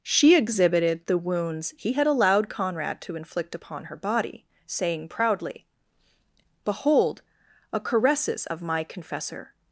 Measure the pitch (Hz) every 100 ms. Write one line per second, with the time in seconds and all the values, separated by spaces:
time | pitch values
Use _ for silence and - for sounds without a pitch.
0 | - - 285 349 220 214 180 170 165 165
1 | - 180 175 175 170 160 160 - - 254
2 | 294 277 190 202 214 - 185 170 143 -
3 | - 160 160 - 165 170 - 147 160 156
4 | 196 226 - - _ _ - - 170 160
5 | 160 - 226 185 170 - _ _ _ _
6 | _ _ _ _ _ _ - 202 285 294
7 | 170 - _ _ _ _ _ 208 - 233
8 | 247 294 - - - 165 170 160 160 -
9 | - 151 - 101 - _ _